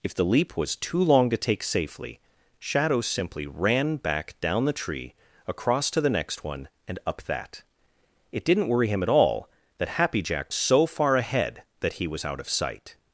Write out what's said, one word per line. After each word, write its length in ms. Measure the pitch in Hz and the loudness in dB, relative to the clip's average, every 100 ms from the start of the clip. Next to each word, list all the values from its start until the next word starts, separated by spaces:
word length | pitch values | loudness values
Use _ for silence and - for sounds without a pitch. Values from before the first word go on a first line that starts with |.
If 120 | - | -4
the 100 | - | 0
leap 320 | 90 123 175 - | 4 4 2 -2
was 180 | 73 | -4
too 260 | - - 175 | -4 -2 0
long 280 | 175 139 123 | 6 6 6
to 80 | 113 | 2
take 240 | - 104 | 0 -2
safely, 600 | - - 78 - 62 58 _ _ _ _ | 0 -2 -2 -6 -12 -12 _ _ _ _
Shadow 420 | - 143 156 127 | -2 0 2 0
simply 440 | - - 87 76 | 0 -4 -4 -6
ran 520 | 71 76 98 123 151 156 | -8 0 2 2 0 -2
back 380 | 82 76 - - | -2 -2 -6 -6
down 260 | 80 98 | 0 2
the 80 | 139 | 0
tree, 400 | 143 - 69 62 _ _ _ - | -2 -6 -8 -10 _ _ _ -10
across 440 | - - 127 - | -4 0 0 0
to 100 | - | 0
the 80 | 147 | 2
next 340 | 101 73 - | 0 -2 -6
one 260 | 76 69 67 _ - | -8 -8 -10 _ -12
and 120 | 92 | -6
up 180 | - - | -6 -6
that. 400 | - 69 58 - _ _ _ _ _ _ _ | -6 -6 -8 -20 _ _ _ _ _ _ _
It 140 | 110 | -4
didn't 240 | - 185 143 | 0 2 2
worry 180 | 120 113 | 2 2
him 160 | 101 | 2
at 60 | 90 | 4
all 400 | 147 85 55 - _ _ _ | 4 4 2 -8 _ _ _
that 120 | 87 | -6
Happy 320 | - 170 113 | 0 0 0
Jack 320 | 82 76 - | -2 -4 -4
so 320 | - - 131 160 | -4 4 4 4
far 300 | - 147 131 | 0 2 2
ahead 480 | 123 131 73 - - _ | 0 -2 -2 -6 -20 _
that 140 | 82 | -6
he 140 | - 85 | -2 -4
was 180 | 78 76 | -4 -6
out 140 | 67 | -6
of 100 | 69 | -4
sight. 460 | - 71 52 - - _ | -4 -4 -6 -16 -20 _